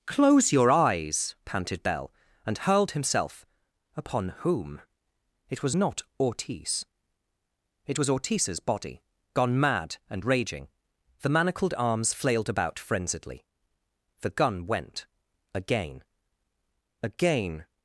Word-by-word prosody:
"Close 280 -2 +7
your 125 -4 +7
eyes!" 85 - +3
panted - - -5
Bell, - - -3 0.3
and 110 -1 -3
hurled 195 0 +3
himself 145 -3 -1 0.5
upon 90 - -4
whom? 85 - -3 0.7
It - - -6
was 140 +2 0
not 190 0 0 0.2
Ortiz. 125 -5 -2 1.0
It 140 +2 -2
was 145 -2 +1
Ortiz's 135 - +1
body, - - -5 0.3
gone 125 -1 +2
mad 130 - +1
and 95 - -8
raging. 120 - 0 0.5
The - - 0
manacled 175 +3 +2
arms 115 -3 +2
flailed 115 -5 0
about - - -2
frenziedly. 65 -9 -4 0.8
The - - -3
gun 90 -3 0
went. - - -4 0.5
Again. 65 -3 -3 1.0
Again... 100 - -1
125 Hz, 110 wpm, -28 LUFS, -, 1.0 s, Close